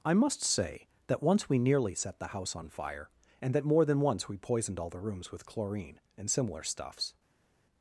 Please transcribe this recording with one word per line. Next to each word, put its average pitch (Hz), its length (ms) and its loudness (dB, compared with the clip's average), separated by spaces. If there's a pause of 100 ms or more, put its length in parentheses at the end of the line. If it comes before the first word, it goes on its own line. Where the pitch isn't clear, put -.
I 160 120 4
must 262 280 4
say - 440 -2 (200)
that 127 140 0
once 180 280 2
we 135 100 4
nearly 123 340 2
set - 260 -8
the 85 80 -6
house 95 280 -6
on 82 140 -10
fire, 73 400 -10 (320)
and 131 140 -2
that 147 100 2
more 156 180 6
than 143 180 4
once 139 280 0
we 101 80 -8
poisoned 107 420 -2
all 85 120 -6
the 90 80 -12
rooms 95 320 -8
with - 160 -14
chlorine 101 540 -6 (180)
and 104 100 -8
similar 92 340 -2
stuffs. - 520 -8 (640)